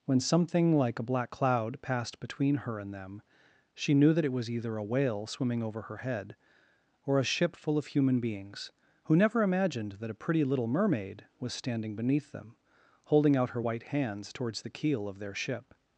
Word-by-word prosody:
When 135 -2 +4
something 170 +4 +4
like 125 -5 +2
a 120 -1 -6
black 125 -2 -1
cloud 125 -4 0
passed 125 -4 -4
between 140 +3 0
her 115 -4 -6
and 100 -1 -9
them, 100 +2 -13 0.5
she 150 - +1
knew 145 +3 +8
that 165 -1 +2
it 135 - 0
was 120 -2 -3
either 115 -1 -4
a 105 - -4
whale 115 -2 0
swimming 120 -1 -2
over 110 0 -6
her 110 0 -11
head, 110 -5 -6 0.7
or 140 0 +3
a 135 - +2
ship 170 +8 +1
full 155 -1 -1
of 150 - -1
human 135 -4 +3
beings, 100 -4 -7 0.3
who 155 - +4
never 220 +5 +5
imagined 180 - 0
that 115 -1 -7
a 110 - -10
pretty 160 -2 +2
little 130 -4 0
mermaid 115 - 0
was 125 -2 -5
standing 110 -4 -5
beneath 135 +5 0
them, 110 +2 -14 0.5
holding 150 -1 +5
out 125 -2 +1
her 120 -1 -4
white 115 0 -3
hands 105 -9 -4
towards 115 -6 -5
the 115 - -10
keel 140 -9 -2
of 100 0 -10
their 100 -1 -9
ship. - - -5
125 Hz, 200 wpm, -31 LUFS, 110-145 Hz, 0.7 s, knew